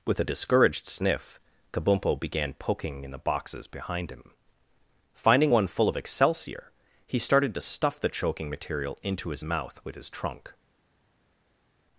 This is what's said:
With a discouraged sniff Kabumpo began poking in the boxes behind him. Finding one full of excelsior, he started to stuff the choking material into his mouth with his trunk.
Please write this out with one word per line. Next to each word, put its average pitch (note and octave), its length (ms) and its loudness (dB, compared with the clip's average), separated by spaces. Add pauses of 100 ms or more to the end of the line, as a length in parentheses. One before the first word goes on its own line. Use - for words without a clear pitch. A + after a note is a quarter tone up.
With G#2+ 120 0
a F#2 60 0
discouraged G2+ 600 2
sniff - 520 -2 (340)
Kabumpo F2+ 460 2
began D2+ 340 -4
poking C#2+ 500 -6
in C2+ 80 -10
the C2+ 80 -10
boxes C#2 480 -4
behind F2 440 -6
him. A#1+ 200 -16 (840)
Finding C3+ 400 4
one G#2+ 160 6
full G#2+ 220 2
of E2 80 0
excelsior, - 760 0 (340)
he - 140 -2
started C3+ 360 4
to - 60 -2
stuff - 380 -2
the F#2+ 100 0
choking D#2+ 400 -2
material C#2+ 540 -6
into F#2 280 -4
his D2 120 -6
mouth D#2 460 -6
with D#2 100 -8
his - 140 -12
trunk. - 420 -8 (1500)